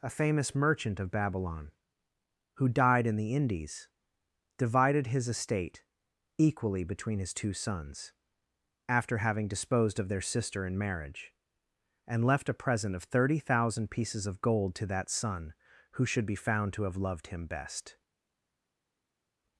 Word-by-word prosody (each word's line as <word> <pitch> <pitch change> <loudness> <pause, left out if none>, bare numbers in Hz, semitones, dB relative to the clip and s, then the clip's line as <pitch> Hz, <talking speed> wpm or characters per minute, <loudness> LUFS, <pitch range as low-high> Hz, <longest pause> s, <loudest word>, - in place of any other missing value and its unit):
A 135 - -4
famous 150 0 +1
merchant 140 -8 +2
of 95 -2 -4
Babylon, 90 -7 -3 0.8
who 130 - +3
died 125 -1 +6
in 110 -2 +1
the 110 +4 -1
Indies, 100 - -2 0.7
divided 130 +3 +4
his 125 0 0
estate 115 -3 -3 0.6
equally 115 -12 +3
between 105 +5 -4
his 90 -3 -5
two 105 -3 -2
sons, 85 -9 -6 0.8
after 120 -1 +2
having 110 -1 +1
disposed 105 +1 +1
of 100 -4 -2
their 95 -2 -2
sister 100 -2 -2
in 95 0 -4
marriage, 95 -8 -5 0.7
and 115 0 +1
left 135 +2 +4
a - - +2
present 110 -7 -1
of 90 - -8
thirty 135 +4 +3
thousand 115 -6 +1
pieces 110 -3 -3
of 100 0 -6
gold 105 -5 +2
to 105 +3 -5
that 95 -1 -3
son 90 -9 -2 0.4
who 130 - +1
should 120 -1 +1
be 105 - -2
found 105 -1 0
to 105 - -3
have 95 -2 -4
loved 95 -4 -4
him 85 -2 -9
best. - - -8
110 Hz, 145 wpm, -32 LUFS, 95-120 Hz, 0.8 s, died